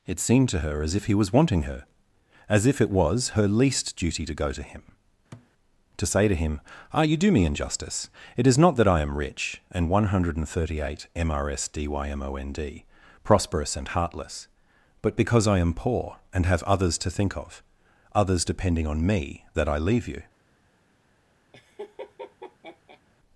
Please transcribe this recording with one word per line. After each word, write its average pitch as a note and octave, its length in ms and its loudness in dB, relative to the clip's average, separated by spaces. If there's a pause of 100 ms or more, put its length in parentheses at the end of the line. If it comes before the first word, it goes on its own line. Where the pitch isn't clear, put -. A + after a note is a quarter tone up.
It F2+ 140 -6
seemed B2+ 300 4
to F2+ 100 -2
her D2+ 220 -4
as D#2 140 -2
if G2+ 100 -2
he G#2 80 0
was G2 200 0
wanting A2+ 300 4
her, C#2 220 -10 (640)
as G#2 160 4
if C3+ 160 2
it A2 80 4
was F#2+ 400 2
her G#2+ 180 2
least B2 480 0
duty E2 300 -4
to D#2 80 -8
go D2 180 -2
to C#2 120 -10
him, - 200 -18 (1160)
to G#2+ 80 -2
say G2+ 220 2
to F#2+ 80 2
him, D#2 260 -2 (320)
"Ah, D3+ 80 0
you D#3 160 2
do G3+ 140 4
me G2+ 140 6
injustice. - 640 -6 (280)
It A#2+ 80 0
is B2+ 120 6
not E3 180 6
that A2 120 4
I E2+ 140 4
am C#2+ 140 -2
rich, - 460 -8 (100)
and E2+ 180 0
one G#2 160 2
hundred F2+ 300 0 (120)
thirty D#2+ 320 -4
eight D2 360 -8
M E2 160 0
R C#2+ 180 -2
S. - 180 -6
DYMOND. C#2+ 1160 -8 (400)
prosperous E2+ 520 2
and C#2 140 -8
heartless, - 580 -6 (540)
but G#2+ 160 -2
because A2+ 300 2
I G2+ 100 4
am E2+ 160 2
poor - 440 -4 (140)
and F2 140 0
have F2 180 2
others F#2 360 0
to F#2 100 -6
think G2 260 -2
of, - 280 -14 (500)
others F#2 320 2
depending E2 420 0
on D#2 200 -2
me D#2+ 480 -2
that D2+ 160 0
I D2+ 80 0
leave G2+ 320 0
you." - 140 -12 (3000)